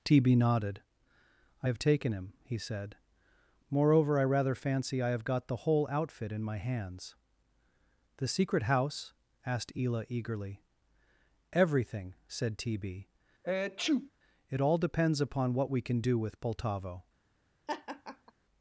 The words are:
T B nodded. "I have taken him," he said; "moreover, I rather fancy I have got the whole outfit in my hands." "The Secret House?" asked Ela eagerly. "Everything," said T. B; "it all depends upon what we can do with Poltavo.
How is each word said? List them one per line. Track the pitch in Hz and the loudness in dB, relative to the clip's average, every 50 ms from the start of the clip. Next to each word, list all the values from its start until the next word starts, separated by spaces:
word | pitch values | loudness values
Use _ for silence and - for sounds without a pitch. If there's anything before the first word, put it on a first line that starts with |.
| _ | _
T | - 151 143 | 6 6 6
B | 123 127 127 | 8 8 6
nodded. | 120 120 120 120 117 107 101 98 - _ _ _ _ _ _ _ _ _ _ _ _ _ _ _ _ | 6 6 6 4 2 0 -2 -6 -8 _ _ _ _ _ _ _ _ _ _ _ _ _ _ _ _
"I | - | -4
have | 127 120 - | -4 -4 2
taken | - 151 151 143 - 117 | 4 4 4 4 2 -2
him," | 107 95 92 98 - _ _ | -2 -2 -6 -10 -14 _ _
he | - 120 | -8 -6
said; | 107 - - 117 101 101 101 - _ _ _ _ _ _ _ _ _ _ _ _ _ _ _ | -6 -6 -6 -8 -8 -8 -10 -14 _ _ _ _ _ _ _ _ _ _ _ _ _ _ _
"moreover, | 139 143 147 151 156 160 151 147 147 139 | 0 4 6 6 6 6 6 4 2 2
I | |
rather | 135 131 139 139 135 131 127 | 4 4 2 2 2 0 -2
fancy | - - 143 135 135 127 - 131 127 | -2 -2 -2 -2 -2 -2 -2 -2 -2
I | 123 123 | 0 0
have | 123 117 110 | -2 -2 -2
got | - 127 127 - - | -2 -2 -2 -2 -4
the | 127 - - | -8 -2 0
whole | 160 156 147 147 - | 2 2 2 2 0
outfit | 143 147 165 156 - - 117 104 | -2 -4 -4 -4 -8 -10 -8 -6
in | 107 107 | -4 -4
my | 110 110 107 104 | -4 -4 -4 -4
hands." | 92 123 127 117 101 90 90 92 - - - _ _ _ _ _ _ _ _ _ _ _ _ _ _ _ _ _ _ _ _ - | -4 -4 -4 -4 -6 -8 -10 -12 -16 -18 -20 _ _ _ _ _ _ _ _ _ _ _ _ _ _ _ _ _ _ _ _ -6
"The | 135 120 | -4 -2
Secret | - - 190 - - 160 | 0 0 0 2 0 0
House?" | 110 113 139 127 131 147 - - - - _ _ _ _ _ _ _ | 2 2 2 2 2 0 -4 -10 -14 -16 _ _ _ _ _ _ _
asked | 127 123 117 - - - | -6 -6 -4 -6 -8 -6
Ela | 135 127 123 120 113 110 - | -4 -2 -2 -2 -2 -4 -4
eagerly. | 120 120 107 113 113 104 101 98 101 - _ _ _ _ _ _ _ _ _ _ _ _ _ _ _ _ _ _ | -6 -6 -4 -4 -6 -6 -6 -10 -12 -14 _ _ _ _ _ _ _ _ _ _ _ _ _ _ _ _ _ _
"Everything," | - 170 185 170 147 135 117 - - 104 92 92 90 _ _ _ | 4 4 4 4 4 0 0 0 -6 -8 -8 -10 -14 _ _ _
said | - - 127 117 107 - | -6 -4 -4 -4 -4 -4
T. | - 123 110 | -6 -6 -6
B; | 101 98 98 90 95 98 _ _ _ _ _ _ _ _ 175 185 190 196 196 190 - - - 302 247 - - _ _ _ _ _ _ _ _ | -4 -6 -8 -10 -10 -14 _ _ _ _ _ _ _ _ -4 -4 -4 -4 -6 -6 -6 0 0 0 0 0 -6 _ _ _ _ _ _ _ _
"it | 135 131 | -4 0
all | 135 143 165 | 2 2 2
depends | 170 175 165 - 165 165 160 156 139 | 2 0 -2 0 2 2 2 2 0
upon | 143 120 - 139 127 127 123 | -2 -2 0 -2 0 0 0
what | 131 139 - | 0 0 0
we | 139 123 | -2 -2
can | - - 123 120 | 0 0 -2 0
do | 110 127 123 117 | 2 2 0 0
with | 110 107 - _ | -2 -4 -6 _
Poltavo. | - 120 110 - - 113 101 98 95 92 90 90 - _ _ _ _ _ _ _ _ _ _ _ _ - - - - - 277 - _ 208 - _ _ - _ _ _ _ _ _ | -6 -6 -6 -4 -4 -4 -4 -4 -6 -10 -12 -12 -16 _ _ _ _ _ _ _ _ _ _ _ _ -8 -8 -8 -8 -14 -14 -14 _ -18 -18 _ _ -20 _ _ _ _ _ _